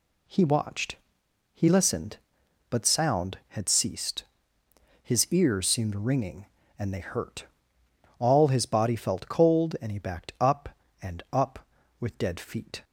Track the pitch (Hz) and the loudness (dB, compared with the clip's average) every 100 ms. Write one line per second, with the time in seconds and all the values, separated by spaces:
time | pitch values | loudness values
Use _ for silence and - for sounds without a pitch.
0 | _ _ _ - 160 151 - - - - | _ _ _ 2 4 2 0 -8 -10 -10
1 | _ _ _ _ _ _ 165 185 - 82 | _ _ _ _ _ _ 4 4 2 -2
2 | 104 - _ _ _ _ _ 120 - - | -8 -14 _ _ _ _ _ -2 0 0
3 | 156 98 92 - _ - 90 - - - | 0 0 -4 -8 _ -8 -2 0 -2 -6
4 | - - - _ _ _ _ _ _ _ | -8 -10 -16 _ _ _ _ _ _ _
5 | - 120 - 175 160 98 92 - 110 101 | -2 0 2 2 2 2 0 -2 -2 -2
6 | 110 139 95 92 - _ _ - 101 95 | -2 -2 -2 -10 -20 _ _ -8 -6 -6
7 | - 120 - - - _ _ _ _ _ | -6 -6 -6 -12 -18 _ _ _ _ _
8 | _ _ 120 139 151 131 - 110 113 117 | _ _ 4 6 6 2 0 0 0 -2
9 | - 95 - - 165 165 165 - 110 101 | -4 -6 -6 4 4 4 0 -4 -8 -6
10 | 95 87 - _ 127 143 - - _ _ | -8 -10 -12 _ 0 0 -6 -20 _ _
11 | 95 85 - 131 131 - _ _ _ _ | -10 -10 -4 -2 -2 -6 _ _ _ _
12 | 117 _ 104 85 - - - - _ | -8 _ -6 -6 -10 -12 -10 -18 _